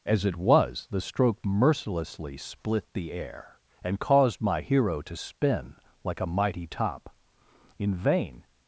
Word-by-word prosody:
As 105 -2 +2
it 95 -4 +1
was, 75 -8 +4
the 95 - -1
stroke 120 +2 +1
mercilessly 100 - 0
split 110 +8 -4
the 85 -4 -5
air, - - -10 0.2
and 95 +2 -2
caused 140 -4 +5
my 105 - +1
hero 130 - +2
to - - -11
spin - - -2 0.3
like - - -4
a 95 - -1
mighty 90 -1 -1
top. - - -4 0.7
In 100 -2 -1
vain 60 -7 0
100 Hz, 145 wpm, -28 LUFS, 85-110 Hz, 0.7 s, caused